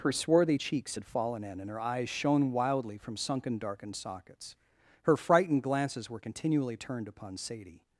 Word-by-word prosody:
Her 145 - +3
swarthy 160 +3 +5
cheeks 140 -2 -2
had 105 -2 -7
fallen 115 +3 -3
in, 95 -2 -10
and 100 - -9
her 110 +1 -7
eyes 120 +1 -2
shone 145 -2 +3
wildly 125 -4 0
from 110 +1 -11
sunken, 130 +1 -2
darkened 100 -1 -8
sockets. 95 -1 -11 0.5
Her 160 -2 +7
frightened 170 -4 +5
glances 135 -4 -1
were 115 -2 -9
continually 130 +1 -1
turned 115 -3 -7
upon 100 -2 -13
Sadie. 95 -8 -10
120 Hz, 175 wpm, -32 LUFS, 105-140 Hz, 0.5 s, Her